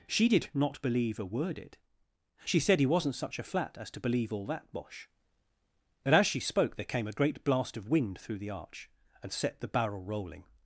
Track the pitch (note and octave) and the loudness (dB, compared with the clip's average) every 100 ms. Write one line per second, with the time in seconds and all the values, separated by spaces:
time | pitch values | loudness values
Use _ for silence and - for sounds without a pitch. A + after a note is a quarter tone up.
0 | - - A#3 G3+ - C#3 C#3+ - C3 A#2+ | -4 2 6 4 2 0 0 0 0 0
1 | A#2 G#2+ F#2+ A2+ F3+ - - - _ _ | 0 -2 -4 -2 -4 -6 -12 -20 _ _
2 | _ _ _ _ - E3+ - F3+ C3+ E3+ | _ _ _ _ 0 2 6 6 6 4
3 | C#3+ B2+ D3 - - F#3 D3 - A2+ - | 2 -4 -6 -8 -4 -4 -4 -8 -12 -4
4 | B2 B2 A2 G#2+ G2+ D#3 - - - - | 0 0 0 -4 -4 -6 -6 -10 -10 -16
5 | - _ _ _ _ _ _ _ _ _ | -18 _ _ _ _ _ _ _ _ _
6 | C3+ D#3+ G#3 B2+ - - C#3+ - - B2 | 6 6 6 -2 0 0 0 -2 -4 -2
7 | G#2+ G#2 C#3+ D3 - C3 - A#2 G#2 D#3 | -2 2 0 2 0 2 0 -8 0 2
8 | A2 F2+ - G#2 G2+ F#2+ - - - _ | 2 -4 -8 -6 -6 -8 -10 -16 -18 _
9 | _ _ F#2+ - - - - B2 A2+ G2+ | _ _ -10 -4 -4 -4 -2 0 0 -4
10 | F#2 G#2+ F#2 D#2+ D#2+ - | -4 -6 -6 -12 -18 -20